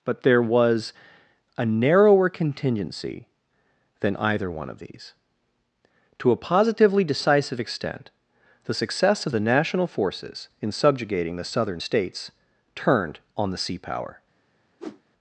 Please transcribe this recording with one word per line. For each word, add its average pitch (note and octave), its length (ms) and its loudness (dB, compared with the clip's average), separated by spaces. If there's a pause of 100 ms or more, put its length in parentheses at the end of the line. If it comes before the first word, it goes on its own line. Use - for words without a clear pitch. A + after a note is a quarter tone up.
But - 200 -4
there B2 180 6
was A#2 520 2 (640)
a B2 80 -2
narrower F3+ 640 4
contingency A2+ 960 -4 (720)
than G2+ 180 0
either G#2 320 -2
one D#2 200 -8
of G#1+ 100 -14
these. - 340 -20 (1040)
To B2 120 4
a A2+ 60 2
positively G3+ 680 2
decisive C#3+ 560 0
extent, - 500 -10 (560)
the A#2+ 80 -4
success F3+ 520 0
of D3 80 -2
the A2 100 -2
National C#3+ 460 0
forces - 640 -6 (120)
in G#2+ 100 -4
subjugating G#2 680 0
the F2 80 -8
Southern G2+ 360 -4
States - 520 -4 (440)
turned G2 460 0 (160)
on G2+ 140 -2
the F2+ 80 -6
sea F2+ 200 -8
power. - 420 -8 (1000)